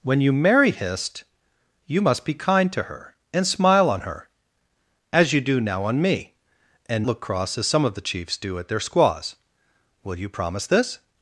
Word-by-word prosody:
When 130 +1 +1
you 140 0 +3
marry 205 - +6
Hist, 90 -1 -6 0.6
you 180 +7 -1
must 125 -11 +1
be 155 - -2
kind 185 +4 +1
to - - -3
her, - - -15 0.2
and 180 +2 +1
smile 190 0 +5
on 95 - -2
her, - - -11 0.8
as 170 -3 +5
you 145 - +3
do 135 -1 0
now 100 -3 -3
on 115 +8 -1
me, 185 -4 -1 0.5
and 110 -1 -2
look 120 -2 -2
cross 95 +3 -4
as 110 - -1
some 150 +5 +3
of 125 -6 -1
the 100 - -10
chiefs 90 -3 -5
do 95 -3 -8
at 90 - -10
their - - -3
squaws. - - +1 0.7
Will 90 -3 -9
you 100 +3 -8
promise 100 0 -6
this?" 250 +1 +1
130 Hz, 195 wpm, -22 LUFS, -, 0.8 s, marry